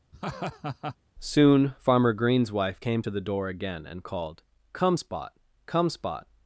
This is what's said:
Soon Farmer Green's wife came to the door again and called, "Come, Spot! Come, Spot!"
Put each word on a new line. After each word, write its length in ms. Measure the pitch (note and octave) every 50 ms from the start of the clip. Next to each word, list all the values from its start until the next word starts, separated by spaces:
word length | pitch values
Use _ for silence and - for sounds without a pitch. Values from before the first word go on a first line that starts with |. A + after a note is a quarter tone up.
| _ _ - - - F#3 C3 - F3+ - - - - D3 C3 _ - D3 - _ _ _ _ -
Soon 540 | - - - D3 D3 C#3+ C#3+ C#3 C#3 C#3 C3 _
Farmer 320 | _ - B2+ B2 B2 A#2+
Green's 400 | A2 G#2 A#2 A#2+ B2+ B2+ A#2+ G#2
wife 280 | G#2 G#2 F#2+ F#2+ G2
came 240 | - - A#2+ A2+ A2+
to 100 | A2 A2
the 100 | G2+ G2+
door 260 | F#2+ G#2 G2+ G2 F#2+
again 380 | F#2+ F#2 F2 G2 F#2+ F2+ E2 D2+
and 160 | D#2+ E2+ F2+
called, 400 | - - F#2+ F2+ E2 D#2 D#2+ - _ _ _ _ _ _
"Come, 260 | - - F3+ F#3 F3+
Spot! 380 | D#3+ - _ G#2 D#2+ D2 - _ _ _ _ _ _ _
Come, 240 | - - E3 F3 E3
Spot!" 360 | - - - F#2 D#2+ - - _ _ _ _